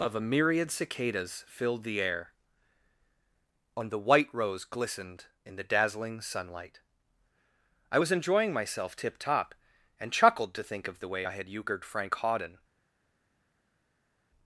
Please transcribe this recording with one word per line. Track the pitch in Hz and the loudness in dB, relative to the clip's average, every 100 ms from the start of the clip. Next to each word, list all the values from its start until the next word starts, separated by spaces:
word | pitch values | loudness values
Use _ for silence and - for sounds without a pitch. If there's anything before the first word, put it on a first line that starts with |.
of | 120 | 0
a | 110 | -2
myriad | 110 139 160 165 165 | 2 4 4 2 0
cicadas | - 170 - 123 101 90 - - | -4 -4 -2 -2 -2 -4 -10 -14
filled | - 120 120 | -2 -2 0
the | 113 104 | -2 0
air, | 95 85 85 _ _ _ _ _ _ _ _ _ _ _ _ _ _ - | 0 -2 -6 _ _ _ _ _ _ _ _ _ _ _ _ _ _ -8
and | 113 | -4
the | 107 | -2
white | 101 147 147 | 6 6 6
rose | 117 104 95 | -2 -2 -2
glistened | - 120 117 - 92 90 - _ | -8 -4 -4 -4 -10 -14 -20 _
in | - 95 | -14 -12
the | |
dazzling | 95 104 107 107 113 113 | 2 4 4 2 -8 -8
sunlight. | - 101 90 87 87 - _ _ _ _ _ _ _ _ _ _ _ | -6 -6 -6 -12 -14 -20 _ _ _ _ _ _ _ _ _ _ _
I | 135 | 2
was | 160 | 4
enjoying | 180 156 196 220 | 0 2 2 2
myself | 131 101 - 92 | 0 -4 -4 -6
tip | - 117 - | -4 -6 -4
top, | - 143 87 - _ _ _ _ | 0 0 0 -10 _ _ _ _
and | 110 | -4
chuckled | - 233 226 107 | 6 6 6 -6
to | 110 | -6
think | - 101 95 | -8 -6 -8
of | 90 | -8
the | 92 | -6
way | 92 | -2
I | 92 | -2
had | 98 92 | -6 -8
euchred | 104 104 98 | -8 -4 -4
Frank | - 110 98 - | -4 -6 -4 -2
Hawden. | 113 113 85 87 _ _ _ _ _ _ _ _ _ _ _ _ _ _ _ _ _ _ | 0 0 -4 -12 _ _ _ _ _ _ _ _ _ _ _ _ _ _ _ _ _ _